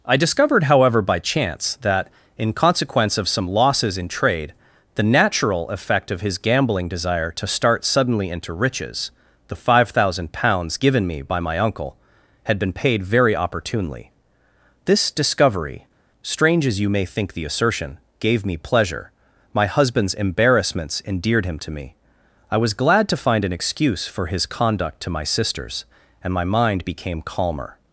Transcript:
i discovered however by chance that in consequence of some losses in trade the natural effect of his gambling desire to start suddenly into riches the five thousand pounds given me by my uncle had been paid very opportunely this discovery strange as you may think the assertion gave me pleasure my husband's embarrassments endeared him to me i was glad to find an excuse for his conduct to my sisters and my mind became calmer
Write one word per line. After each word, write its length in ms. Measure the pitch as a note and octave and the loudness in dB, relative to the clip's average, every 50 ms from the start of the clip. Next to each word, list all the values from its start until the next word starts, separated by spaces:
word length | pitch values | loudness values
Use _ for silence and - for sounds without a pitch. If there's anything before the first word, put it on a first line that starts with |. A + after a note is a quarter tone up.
| _ | _
i 120 | - B2+ | 2 2
discovered 460 | C#3 E3+ D#3 - - C#4+ D4+ D4+ G#3+ D#3 | 2 2 0 4 2 4 4 4 2 4
however 380 | C3 D3 C3+ C3 B2+ A#2 A2+ | 6 6 6 6 6 6 4
by 180 | G2 G#2 F#2 F2 | 2 2 0 0
chance 580 | - - - D#3 B2+ F2 D2+ - - - - _ | -2 -2 -2 -2 -2 -2 -4 -6 -6 -8 -8 _
that 280 | A#2 G#2 F#2+ F#2+ - - _ _ _ _ _ | 0 0 0 0 -2 -6 _ _ _ _ _
in 160 | - A2+ A2 G#2+ | -4 -4 -4 0
consequence 640 | - - E3+ F3 - D#3+ - - B2 A2 G#2 - | 2 2 2 4 2 -4 0 2 2 2 2 0
of 120 | - G2 - | -2 -2 -2
some 180 | - A2+ F#2+ | -2 -2 -2
losses 500 | F2 F#2+ G#2+ B2 C#3 C3 - - G#2+ F2+ | 0 2 4 4 4 4 2 -2 -2 -2
in 100 | F#2 F2 | -4 -6
trade 460 | E2+ - - - B2 F2+ D#2+ D2+ D2 - _ _ _ _ _ _ _ _ | -6 -4 0 0 2 2 0 -4 -8 -12 _ _ _ _ _ _ _ _
the 80 | - G#2 | 0 2
natural 680 | G#2+ A#2+ D3+ G3 G#3 - - D3 A2+ F#2+ F2 E2 - | 4 4 4 4 2 2 0 0 0 0 0 -2 -4
effect 420 | G#2 G2 - - A2 F#2+ - - | -6 -8 -2 0 -2 -2 0 -4
of 100 | G2+ F2 | -6 -4
his 160 | G#2 G#2 F2+ | -2 -4 -4
gambling 520 | - - A2 A#2+ C3+ C#3 A#2 G#2 F#2 F2+ E2+ | -2 0 2 2 4 2 2 0 -2 -2 -4
desire 420 | F2+ E2+ D#2+ F2+ F2 E2+ D#2+ E2 | -4 -4 -2 -2 -2 -2 -2 -4
to 160 | - - - | -6 -6 -6
start 380 | G2 - - - A#2 A#2 - - | -6 -4 0 2 2 2 2 -2
suddenly 440 | - - C#3 C3 B2 A#2+ G#2+ G2 E2+ | 0 0 2 2 2 0 0 -2 -4
into 240 | E2+ F2 - - E2 | -6 -8 -8 -8 -4
riches 580 | E2+ A#2 C3+ - - - A#1 A1 - - - _ _ _ _ _ _ _ | -2 -2 -2 -2 -4 -10 -8 -8 -10 -10 -10 _ _ _ _ _ _ _
the 80 | _ G#2 | _ -14
five 360 | - - B2+ A#2 A#2+ A#2+ - | -4 2 4 6 6 6 4
thousand 400 | - A#2+ G#2 F#2+ F2 F#2+ E2+ D#2+ | 2 2 2 2 0 -4 -8 -8
pounds 460 | - - - A#2+ G2+ F2+ E2+ D#2+ - | -6 -2 0 0 2 0 -2 -6 -4
given 300 | - - C#3 C3 B2 F#2+ | 2 2 2 4 4 0
me 160 | F2+ D#2+ C#2+ | 0 -4 -6
by 180 | C2+ - F2+ F2 | -4 -4 -2 -2
my 180 | F2 E2 D#2+ E2+ | -2 -2 -2 0
uncle 380 | G#2+ A2 - - D2+ C2+ - _ _ _ _ _ _ _ _ _ _ | -2 -2 -2 -4 -10 -10 -10 _ _ _ _ _ _ _ _ _ _
had 140 | - G#2+ | -2 0
been 160 | F#2+ G#2 F#2+ F2+ | 0 0 -2 -2
paid 300 | - - C#3 A#2 G#2 F#2 | 0 0 0 0 0 -2
very 320 | F2+ A2 B2 B2+ A2+ G#2 | 0 2 4 4 4 2
opportunely 760 | D#2 F2 F2 - E2+ - - - A2+ F#2 D#2 B1+ A#1 A1+ _ _ _ _ _ _ _ _ _ _ _ _ _ _ _ _ | 0 -2 -4 -4 -8 -6 -4 -4 -4 -4 -4 -6 -10 -14 _ _ _ _ _ _ _ _ _ _ _ _ _ _ _ _
this 260 | - G3 - - - | 2 2 2 2 -4
discovery 760 | _ - C#3+ - - - D3+ C3+ G#2 F2+ D#2 C#2+ B1 - _ _ _ _ _ _ _ _ | _ -2 -2 -2 2 4 4 4 4 0 -6 -6 -10 -14 _ _ _ _ _ _ _ _
strange 460 | - - - - D#3 D#3+ E3+ E3+ C#3+ | -10 -10 -2 2 2 4 4 4 2
as 120 | C3 G2+ G2 | 0 0 0
you 100 | G#2 G2+ | 0 0
may 160 | G2+ G2+ F#2 | 0 0 -2
think 280 | - - A2+ G#2 F2+ - | -2 -4 -6 -6 -4 -6
the 120 | E2+ D#2 | -8 -8
assertion 540 | D2 - - A2+ A#2 - - E2 C#2 C2 - _ _ _ _ | -6 -2 0 0 0 0 -2 -8 -10 -10 -16 _ _ _ _
gave 260 | - A2 A#2+ A2+ G2+ | 0 0 0 0 0
me 120 | G2+ E2+ | -4 -6
pleasure 560 | D#2+ - - - A#2 G#2+ E2+ D#2+ A1 G1+ - _ _ _ _ _ _ _ _ _ | -6 -4 0 2 2 2 2 -2 -10 -12 -14 _ _ _ _ _ _ _ _ _
my 140 | G2+ G#2 | 0 0
husband's 480 | G2 - D3 C#3+ B2+ - B2+ G2+ F#2 - | 2 2 2 2 2 2 0 0 0 -2
embarrassments 840 | - G#2 F#2+ E2+ - A2+ B2 B2+ A2 F#2 - - F2+ D#2 D2 - - - | -2 -2 -2 2 2 4 4 4 4 2 0 -4 -6 -6 -6 -8 -10 -6
endeared 380 | G#2+ G2 F2+ F2 A2 A#2 A2+ F2 | -6 -6 -2 0 0 0 0 0
him 140 | F#2 D#2+ D2 | -2 -6 -8
to 120 | - - | -8 -10
me 240 | D#2 D2 C2+ B1 _ _ _ _ _ _ _ _ _ _ _ _ | -10 -10 -10 -12 _ _ _ _ _ _ _ _ _ _ _ _
i 60 | A2 | 0
was 160 | A2 A#2 A2 G2+ | 0 0 0 0
glad 340 | - B2+ D3+ F3+ G#3+ A2 - | 0 2 4 4 4 2 0
to 80 | F3+ | -2
find 280 | - - C3 A2+ A2 G2 | -2 0 0 2 2 0
an 80 | F2+ F2+ | -2 -4
excuse 520 | F2 - - - - D3+ C#3+ F#2+ - - | -4 -6 -8 -2 0 0 0 0 -2 -6
for 220 | - - - F#2 | -8 -6 -6 -4
his 200 | E2+ F#2+ E2+ - | -4 -2 -4 -4
conduct 520 | - - - A#2+ A2+ G#2+ F2 F2 D#2 - _ | -6 -2 0 0 0 2 0 -2 -6 -6 _
to 100 | - F2 | -8 -6
my 120 | F2 D#2 D#2 | -6 -4 -4
sisters 640 | - - - A2 - - - B1+ A1+ - - - _ _ _ _ _ _ _ | -4 -2 -2 -2 -2 -4 -6 -10 -10 -12 -12 -12 _ _ _ _ _ _ _
and 120 | - F2+ F#2 | -6 -4 -2
my 100 | F2+ F2 | -2 -2
mind 400 | F#2 G#2 A2+ A#2+ A2 G2+ F#2 - | 0 0 0 0 0 0 -2 -4
became 380 | F#2 E2+ - - F#2+ E2+ E2 | -6 -8 -6 -6 -6 -6 -6
calmer 560 | - - - - F#2 F2 D#2+ C#2+ A#1 - - _ _ _ | -8 -8 -4 -2 -2 -2 -2 -6 -10 -12 -16 _ _ _